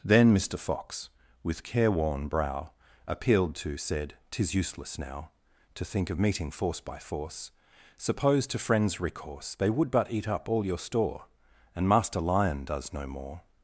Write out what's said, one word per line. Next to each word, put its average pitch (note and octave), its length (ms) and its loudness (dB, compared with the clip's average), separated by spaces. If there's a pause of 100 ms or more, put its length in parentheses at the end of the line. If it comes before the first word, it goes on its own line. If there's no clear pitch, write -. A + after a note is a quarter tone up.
Then A2+ 300 10
Mister F#2+ 240 2
Fox, - 540 -6 (320)
with E2 180 -2
careworn D#2+ 640 2
brow, D2 460 -2 (340)
Appealed F2+ 480 2
to, - 220 -6
said, D2+ 380 -6 (160)
"'Tis G2 240 -2
useless, - 420 -4
now, C#2+ 320 -10 (460)
To F2+ 100 -6
think F#2 240 -2
of E2+ 100 -4
meeting F#2 320 0
force F2 300 -4
by - 180 -12
force: - 540 -10 (460)
Suppose C#3 480 0
to - 120 -6
friends G#2+ 400 2
recourse, D2+ 580 -8
They G2 120 2
would C3 220 0
but A#2+ 200 0
eat G#2+ 160 -4
up G#2 220 -4
all A2+ 160 0
your F2+ 140 -2
store, - 480 -4 (500)
And F2+ 100 0
Master G2+ 320 4
Lion E2+ 460 0
does C#2 300 -6
no C#2 120 -6
more. C#2 360 -12 (220)